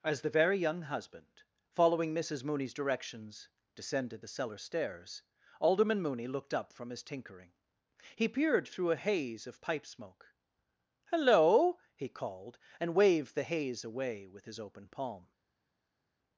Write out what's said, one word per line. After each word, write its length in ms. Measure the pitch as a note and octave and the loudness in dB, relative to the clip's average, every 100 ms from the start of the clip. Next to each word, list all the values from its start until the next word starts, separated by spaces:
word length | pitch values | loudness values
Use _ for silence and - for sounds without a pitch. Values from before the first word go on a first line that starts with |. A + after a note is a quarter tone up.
As 180 | D#3 D3 | -2 -2
the 100 | D#3 | 0
Very 260 | D#3 E3+ G3 | 4 4 4
Young 240 | D#3+ F3 | 0 -2
Husband, 600 | D3 C3 - E2 _ _ _ _ _ | -6 -6 -8 -18 _ _ _ _ _
following 420 | - E3+ E3 D#3+ | 4 6 6 0
Missus 320 | D#3+ D#3 C#3+ | -2 -4 -6
Mooney's 300 | C3+ D3 C3 | -4 -4 -4
directions, 760 | - C#3 B2+ - A#2 G#2+ G#2+ - _ _ | -4 -2 -2 -4 -12 -16 -18 -20 _ _
descended 480 | - - C#3 B2 A2 | -16 -4 -4 -4 -10
the 80 | A2 | -12
cellar 280 | - B2 G#2 | -8 -8 -8
stairs, 680 | - E3 B2 F2 F2+ - _ _ _ - | -6 -4 -4 -6 -16 -18 _ _ _ 0
Alderman 420 | D#3+ F#3+ G#3+ G#3+ | 2 4 2 2
Mooney 240 | D#3+ B2 B2 | -2 -4 -4
looked 280 | C3+ - | -6 -4
up 180 | C#3 - | -6 -6
from 180 | - A#2+ | -12 -12
his 140 | B2 | -10
tinkering. 480 | - C#3 A2+ F#2 F#2 _ _ _ _ _ - - | -10 -12 -12 -20 -20 _ _ _ _ _ -20 -2
He 140 | A3 | -2
peered 360 | A#3+ D#4+ A3+ C3+ | 0 2 2 0
through 260 | - F3 | -4 0
a 40 | D#3+ | 0
haze 500 | G3 F#3+ C3 A2+ B2+ | 0 -2 -2 -8 -12
of 160 | - | -10
pipe 240 | - D#3 | -4 -4
smoke. 500 | - - G2+ _ _ _ _ _ _ _ _ _ _ | -6 -18 -18 _ _ _ _ _ _ _ _ _ _
"Hello!" 760 | E4+ C4 G3 D#3 A3 F4+ F4 _ _ | 2 6 8 8 8 6 0 _ _
he 120 | C3 | -10
called, 520 | - B2 F#2 G#2 - _ - | -6 -8 -8 -16 -18 _ -6
and 160 | E3+ | 0
waved 400 | E3+ G3+ E3 C3 | 6 6 6 0
the 80 | - | -6
haze 420 | C3 E3 C#3 A#2 | -2 -2 -2 -6
away 440 | A#2 A#2 C3 G#2+ F#2+ | -8 -6 -4 -6 -12
with 160 | G2 | -16
his 160 | A#2 G#2+ | -14 -12
open 260 | G#2 G#2 G2 | -12 -14 -16
palm. 400 | - C3 G2 F2 _ _ _ _ _ _ _ _ _ _ | -8 -8 -8 -16 _ _ _ _ _ _ _ _ _ _